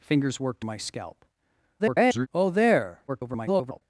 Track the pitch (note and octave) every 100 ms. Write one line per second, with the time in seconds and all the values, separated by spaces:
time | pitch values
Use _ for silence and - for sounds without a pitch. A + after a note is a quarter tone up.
0 | - D3 C#3 A#2+ C3 A#2+ A2+ G#2+ - A#2
1 | F2 - _ _ _ _ _ _ G#3+ A#3+
2 | B3 G#3+ B2+ E3+ F#3+ F3+ A#3 F3 G2 F2
3 | - C3 A#2+ A#2+ A2+ F#3+ B2+ -